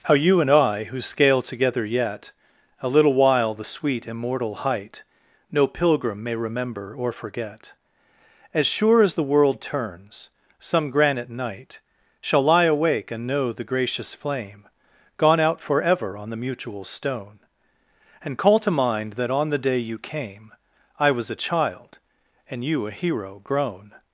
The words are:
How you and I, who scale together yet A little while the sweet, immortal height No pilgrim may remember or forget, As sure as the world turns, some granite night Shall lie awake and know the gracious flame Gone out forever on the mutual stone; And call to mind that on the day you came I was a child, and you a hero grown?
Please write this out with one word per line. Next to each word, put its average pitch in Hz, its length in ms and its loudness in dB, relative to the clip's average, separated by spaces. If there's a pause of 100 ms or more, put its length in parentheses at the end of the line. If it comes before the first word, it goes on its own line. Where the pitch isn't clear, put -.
How 156 100 4
you 170 260 4
and 135 80 0
I, 113 360 4
who 127 140 -10
scale 135 440 2
together 123 420 -2
yet 110 460 -4 (500)
A 135 60 -4
little 147 260 4
while 127 400 4
the 107 120 -10
sweet, 131 440 -4
immortal 117 480 -6
height 113 480 -4 (480)
No 143 160 4
pilgrim 127 560 0
may 117 120 -4
remember 113 580 -6
or 123 180 -4
forget, 110 640 -10 (800)
As 151 120 2
sure 226 360 4
as 190 140 4
the 156 80 0
world 139 360 4
turns, 101 680 -8 (280)
some 156 320 -2
granite 135 400 2
night 117 520 -10 (400)
Shall 147 200 2
lie 165 220 6
awake 151 480 0
and 117 160 -6
know 131 240 -2
the 110 140 -8
gracious 127 480 -4
flame 104 520 -8 (520)
Gone 160 220 6
out 156 200 2
forever 147 560 0
on 104 140 -12
the 113 80 -8
mutual 117 480 -8
stone; 107 540 -8 (840)
And 139 140 -6
call 208 220 4
to 208 120 -2
mind 110 420 0
that 120 180 -2
on 147 180 0
the 147 80 -2
day 127 220 0
you 113 180 -6
came 110 540 -12 (460)
I 147 140 4
was 120 180 -2
a 117 60 -4
child, 127 640 -4 (500)
and 123 140 -8
you 135 240 -2
a 107 40 -8
hero 101 520 -6
grown? 107 520 -4 (180)